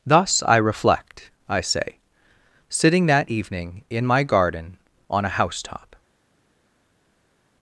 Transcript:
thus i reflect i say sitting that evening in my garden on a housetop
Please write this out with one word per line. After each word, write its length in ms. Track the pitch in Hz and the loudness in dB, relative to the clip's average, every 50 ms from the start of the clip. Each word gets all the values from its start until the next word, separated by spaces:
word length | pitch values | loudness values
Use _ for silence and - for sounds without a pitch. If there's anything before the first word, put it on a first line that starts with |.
| _ | _
thus 380 | 127 147 170 190 - - - - | 4 4 4 4 2 -2 -2 2
i 100 | - 113 | 2 2
reflect 720 | 113 107 110 104 - - 110 87 - - _ - - - - _ _ _ | 4 2 0 -2 2 2 2 2 2 -2 _ -20 -20 -20 -20 _ _ _
i 140 | - 101 95 | -6 -6 -4
say 360 | 87 - - - - - - _ _ _ _ _ _ _ _ _ _ _ _ _ _ _ | -4 -4 -4 -4 -4 -8 -10 _ _ _ _ _ _ _ _ _ _ _ _ _ _ _
sitting 380 | - - - 160 165 185 180 | -4 2 2 2 4 4 2
that 220 | 160 143 143 - | 2 2 2 0
evening 560 | - 117 110 98 - 98 90 87 85 87 98 _ _ | -2 -4 -4 -4 -6 -8 -8 -8 -10 -14 -18 _ _
in 160 | 117 117 123 | -6 -4 0
my 180 | 127 123 135 143 | 2 2 0 2
garden 540 | 139 - 98 90 85 82 82 82 87 92 _ _ _ _ _ _ _ | 2 2 2 2 2 -2 -6 -12 -14 -18 _ _ _ _ _ _ _
on 160 | - 101 98 | -4 -2 -2
a 40 | 95 | -2
housetop 680 | - - 104 85 - - - - - - - _ - _ _ _ _ _ _ _ _ _ _ _ _ _ _ _ _ _ _ _ _ _ _ _ _ _ _ _ _ _ _ _ _ _ | -2 -2 -2 -2 -2 -10 -12 -12 -14 -16 -16 _ -20 _ _ _ _ _ _ _ _ _ _ _ _ _ _ _ _ _ _ _ _ _ _ _ _ _ _ _ _ _ _ _ _ _